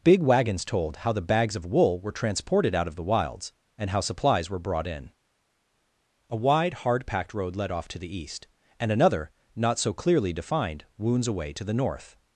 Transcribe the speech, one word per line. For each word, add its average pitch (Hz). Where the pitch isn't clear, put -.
Big 180
wagons 123
told 80
how -
the 104
bags 110
of 87
wool 95
were 104
transported 120
out 87
of 78
the 85
wilds 85
and 101
how 101
supplies 92
were 98
brought 87
in. 73
A 117
wide, 147
hard 123
packed 95
road 92
led 98
off 82
to -
the 87
east, 78
and 113
another, 110
not 113
so 110
clearly 131
defined, 85
wounds 120
away 82
to -
the 101
north. 113